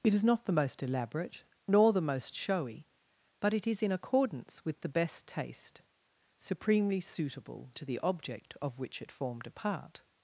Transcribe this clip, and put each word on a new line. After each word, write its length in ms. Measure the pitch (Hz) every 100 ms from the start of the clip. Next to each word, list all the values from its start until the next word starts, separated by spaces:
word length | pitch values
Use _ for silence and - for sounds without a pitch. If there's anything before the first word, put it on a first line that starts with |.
It 100 | 220
is 100 | 202
not 220 | 220 233
the 60 | -
most 300 | 165 139 -
elaborate, 600 | 127 131 120 151 180 - _ _ -
nor 260 | 202 220
the 80 | 196
most 320 | 156 135 -
showy, 540 | - - 190 127 110 - _ _ _ _ _
but 140 | 208
it 140 | 214 226
is 160 | 220
in 80 | 202
accordance 760 | 185 - 262 262 135 - -
with 160 | - -
the 80 | 151
best 380 | 165 165 - -
taste, 540 | - 131 117 - - _ _ _ _ _ _
supremely 600 | - - - 214 202 190
suitable 720 | - - 147 - - 113 127
to 100 | -
the 160 | 135 120
object 560 | 170 175 - 113 _ -
of 180 | 139 123
which 220 | 131 -
it 100 | 117
formed 340 | - 127 117 117
a 40 |
part. 520 | - 208 165 - - _ _